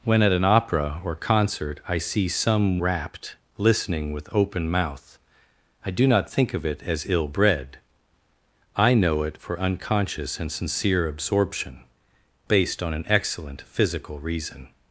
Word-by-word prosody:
When 110 -2 +4
at 100 - +5
an 90 0 +2
opera 95 -8 +3
or 85 -4 -4
concert 100 -7 0
I 90 -2 -1
see 90 +4 -1
some 100 0 +2
rapt, 90 0 -4 0.2
listening 95 -8 +1
with 75 0 -8
open 100 -5 0
mouth, 85 -6 -3 0.7
I - - -4
do 120 +8 +3
not 120 -7 +3
think 130 -4 +1
of - - -3
it 75 -2 -3
as 80 +1 -3
ill 85 -4 +2
bred. 75 -4 +1 1.0
I 120 +5 +6
know 85 -9 +3
it 75 - -5
for 90 0 -7
unconscious 95 +2 -2
and - - -5
sincere 90 -4 0
absorption 75 -4 -2 0.6
based 95 -3 +2
on 85 -2 -3
an 80 +1 -5
excellent 85 -8 0
physical 75 - -2
reason. 80 +1 -6
90 Hz, 150 wpm, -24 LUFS, 80-105 Hz, 1.0 s, I